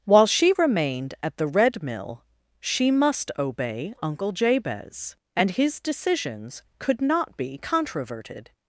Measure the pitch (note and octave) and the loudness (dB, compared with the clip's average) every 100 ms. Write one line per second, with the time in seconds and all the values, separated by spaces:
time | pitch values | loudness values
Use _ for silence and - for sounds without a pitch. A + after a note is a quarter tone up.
0 | - G#3 G#3+ - F4 G4 D#4+ G3 D3 B2+ | 8 6 6 4 4 4 4 4 0 -2
1 | C3+ - D#3 - D3+ E3+ B3 A#3 D3 A2 | -6 -6 -6 -2 0 4 2 2 -6 -6
2 | G#2 A#2+ _ _ _ _ - - B3+ C4+ | -8 -12 _ _ _ _ -6 0 2 4
3 | D4 C4+ - - C#3 A#2+ B2 A2 E3+ A#3+ | 2 0 -6 -4 -4 -2 -4 -4 -8 -6
4 | D#3 D3+ G3 F3+ A#3 C4 D3 G#2 - - | -6 -2 -4 0 2 2 0 -6 -10 -12
5 | - - _ - F#3+ F3+ D4 - - D4 | -14 -14 _ 0 0 2 0 0 -8 -4
6 | F#4 F4 C3 G#2+ A2 - _ _ - B3+ | -2 -2 -4 -8 -12 -16 _ _ -4 0
7 | C4+ E4 - - C3+ C3+ - E4 D#4 D#3 | 0 0 -2 -6 -8 -8 -2 -2 -2 -6
8 | B2 A2+ - G#2+ - _ | -8 -10 -12 -16 -16 _